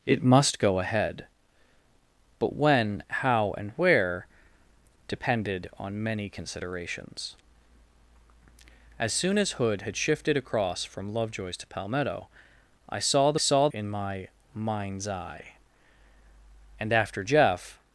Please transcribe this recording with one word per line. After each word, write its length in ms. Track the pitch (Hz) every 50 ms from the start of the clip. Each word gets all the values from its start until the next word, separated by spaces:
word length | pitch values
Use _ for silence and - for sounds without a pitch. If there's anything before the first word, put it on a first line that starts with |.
| _
It 180 | 131 135 - -
must 360 | 127 127 135 143 - - -
go 200 | - 101 92 92
ahead, 460 | 92 - 113 107 92 82 - - - _ _ _ _ _ _ _ _ _ _ _ _ _ _ _ _ _ _ _ _ _ _ _
but 160 | 117 - -
when, 480 | 127 143 151 143 123 110 104 101 - -
how, 460 | - - - - 131 123 113 107 98 -
and 160 | - 104 104 -
where, 500 | - 175 185 165 120 95 90 87 87 - _ _ _ _ _ _ _ _ _ _ _ _ _ _ _ _
depended 600 | - - - - - 123 113 101 107 95 92 87 - -
on 240 | - 98 98 101 104
many 260 | 107 113 110 107 104
considerations. 1080 | 98 - - 85 - - 87 90 90 92 90 87 - - - 50 - - - - - - - _ _ _ _ _ _ _ _ - _ _ _ _ _ _ _ _ _ _ _ _ - _ - - - - - - - - -
As 140 | 117 113 -
soon 240 | - - 180 196
as 140 | 208 202 -
Hood 300 | - - 127 113 104 95
had 140 | - 110 95
shifted 420 | - - - 151 - - 151 147
across 480 | 139 - - - 113 98 90 87 - -
from 280 | - - - 98 101 104
Lovejoy's 440 | 113 113 113 110 - 95 90 87
to 100 | - -
Palmetto, 600 | _ - 92 95 98 120 143 139 107 87 101 - - _ - - - _ - _ _ _ _ _ -
I 80 | -
saw 340 | 104 - - - 139 139 147
the 80 | 147
saw 340 | 156 - - 147 139 143 151
in 160 | 143 107 107 104
my 400 | 104 101 101 98 98 95 92 - _ _ _ _ -
"mind's 540 | 107 110 110 107 104 101 98 98 95 95 104
eye;" 460 | 98 90 85 82 76 - - - - _ _ _ _ _ _ _ _ _ - - - - - - - - - - - - - - - -
and, 140 | 107 107
after 320 | 117 113 107 - - 98 95
Jeff. 520 | 107 143 151 139 104 90 90 - - - _ _ _